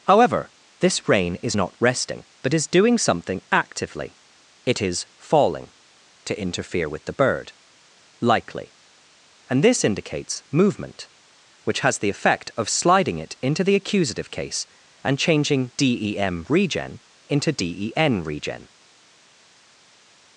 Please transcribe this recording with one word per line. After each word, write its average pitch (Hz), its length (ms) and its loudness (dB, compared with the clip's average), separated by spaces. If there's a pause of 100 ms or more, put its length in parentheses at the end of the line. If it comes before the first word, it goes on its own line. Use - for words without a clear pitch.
However, 185 460 4 (280)
this - 280 0
rain 92 280 2
is 107 200 -6
not 98 280 0
resting, 117 440 0 (180)
but 160 120 0
is 156 120 0
doing 220 320 4
something 95 520 -2
ACTIVELY, 80 680 -4 (480)
it 127 160 0
is 92 260 -2 (100)
falling 90 540 2 (540)
to - 140 -6
interfere 90 500 -4
with 73 160 -10
the 90 80 -6
bird, 87 400 0 (680)
likely - 520 0 (760)
and 131 140 2
this 240 220 4
indicates 87 680 -4
MOVEMENT, 147 560 0 (560)
which - 160 -2
has 131 200 0
the 104 100 0
effect - 480 -2
of 110 100 -4
sliding 175 500 2
it 78 240 -10
into 151 220 0
the 196 120 2
Accusative 170 540 -2
case - 380 -8 (380)
and 135 120 2
changing 143 600 0
D 127 240 2
E 104 160 -2
M 90 320 -2
Regen 139 500 -2 (300)
into 147 240 0
D 120 120 -4
E 90 300 -6
N 131 280 0
Regen." 69 440 -8 (1700)